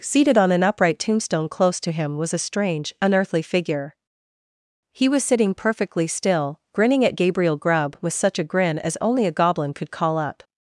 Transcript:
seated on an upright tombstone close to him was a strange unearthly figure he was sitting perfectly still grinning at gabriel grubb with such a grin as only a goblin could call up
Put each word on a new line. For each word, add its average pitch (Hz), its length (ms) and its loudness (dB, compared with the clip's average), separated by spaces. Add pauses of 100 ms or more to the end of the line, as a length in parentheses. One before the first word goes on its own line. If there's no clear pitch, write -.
seated 277 320 4
on 190 160 6
an 180 120 4
upright 185 340 2
tombstone 180 500 -2
close 180 340 0
to 175 100 -4
him 151 260 -4
was 165 160 -4
a 175 60 -4
strange 170 520 -4 (120)
unearthly 190 400 0
figure 156 500 -4 (960)
he - 160 0
was 269 160 2
sitting 220 300 2
perfectly 190 540 -2
still 156 520 -2 (140)
grinning 247 320 2
at - 120 0
gabriel 180 420 0
grubb 156 420 0
with 170 140 -4
such - 240 0
a 175 60 -2
grin 170 340 0
as 165 240 -4
only 233 240 0
a 165 60 0
goblin 170 420 0
could - 160 -8
call 160 280 -2
up 147 240 -6 (220)